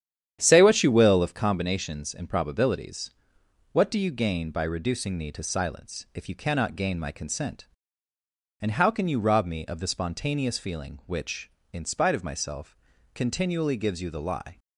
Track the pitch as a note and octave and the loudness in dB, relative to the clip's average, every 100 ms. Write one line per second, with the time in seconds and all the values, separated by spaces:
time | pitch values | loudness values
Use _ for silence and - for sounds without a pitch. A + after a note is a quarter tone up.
0 | _ _ _ _ - E3 G3+ A3 C#3+ A2+ | _ _ _ _ 8 10 10 8 4 8
1 | A2 F#2+ F2 - G#2+ F2+ F2 F#2 - D2 | 8 6 2 0 -2 0 -2 -4 -4 -8
2 | D2 - E2+ F2+ D2+ D2 B2+ D#2+ - - | -10 -10 -4 -2 -2 0 0 0 -6 -12
3 | - _ _ _ _ _ _ D3 G3+ A3 | -14 _ _ _ _ _ _ 0 2 0
4 | F#3+ A#2+ A2 F2 E2 D#2+ D#2+ E2 E2 B2 | -2 0 -2 0 -2 -2 -2 -2 -4 -4
5 | G2+ F2+ D2+ - E2 G2 F2 A#1 - - | -4 -6 -6 -8 -6 -2 -2 -6 -14 -16
6 | - - - F2 D3 D3 A2 F2+ F#2+ F2 | -12 -12 -12 -8 -4 -2 -2 -2 -4 -2
7 | D2 - D#2 - C#3+ - - _ _ _ | -6 -8 -8 -6 -6 -8 -20 _ _ _
8 | _ _ _ _ _ _ G#2+ A2+ F#3 A3 | _ _ _ _ _ _ -4 2 2 2
9 | F#3 C3 G#2 G#2+ F2 D#2+ - E2 F#2 - | 0 2 4 4 2 -6 -6 -6 -6 -4
10 | F2 E2+ D3 D3 C3 - G2 E2 C#2 D2 | -4 -4 -4 -2 -2 -4 -6 -6 -8 -14
11 | - E2+ - - - _ _ F2 D#2 - | -6 -6 -4 -10 -12 _ _ -10 -8 0
12 | F3 C3 E2 C2 - C#2+ D2 _ _ _ | 0 0 -4 -6 -8 -8 -12 _ _ _
13 | _ - B2 - F#3 E3+ D#3 B2 G#2 E2+ | _ -4 -4 -2 -2 0 -2 0 -2 -2
14 | F2 D2+ D#2+ E2+ - - _ | -6 -6 -6 -6 -8 -18 _